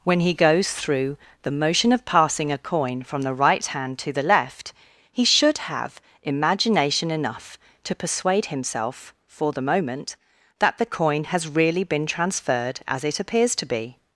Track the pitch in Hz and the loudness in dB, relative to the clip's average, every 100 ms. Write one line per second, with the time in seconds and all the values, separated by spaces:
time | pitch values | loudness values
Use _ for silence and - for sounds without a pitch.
0 | 180 180 175 170 160 165 196 - - 135 | 2 2 2 4 6 6 2 -4 -2 0
1 | 135 143 - _ - 143 156 170 233 247 | -2 -6 -16 _ -4 -2 0 2 4 2
2 | - 175 156 - 147 143 - 170 127 127 | 4 4 4 0 -2 -4 -2 -2 0 -4
3 | 127 143 135 131 143 190 - 143 131 131 | -6 -4 -4 2 4 4 -2 -6 -6 -6
4 | - 143 147 202 127 - - _ _ _ | -6 -4 2 2 2 -12 -18 _ _ _
5 | _ - 233 - 294 - - 135 117 - | _ 0 2 4 2 0 -6 -6 -6 -10
6 | _ _ 151 143 156 196 226 190 139 - | _ _ -4 0 2 2 2 2 2 0
7 | 165 156 131 113 - - _ _ - - | -2 -2 -2 -6 -16 -20 _ _ -10 -6
8 | 170 - 185 196 - 139 127 120 110 - | -4 -2 0 0 0 -6 -4 -4 -4 -6
9 | - _ _ - 151 139 135 180 139 131 | -20 _ _ -4 -4 -2 0 0 0 -6
10 | - - _ _ _ _ 208 - 233 - | -10 -14 _ _ _ _ 0 0 -4 0
11 | 160 147 156 180 160 147 165 170 190 151 | 0 0 -2 -4 -2 2 2 2 -2 -2
12 | 151 - 175 - - 123 123 131 - 135 | -2 -2 -4 -2 -2 -2 -2 -8 -6 -4
13 | 151 - - 233 233 - 143 117 117 - | -4 -4 -2 0 0 0 -4 -6 -6 -14
14 | _ | _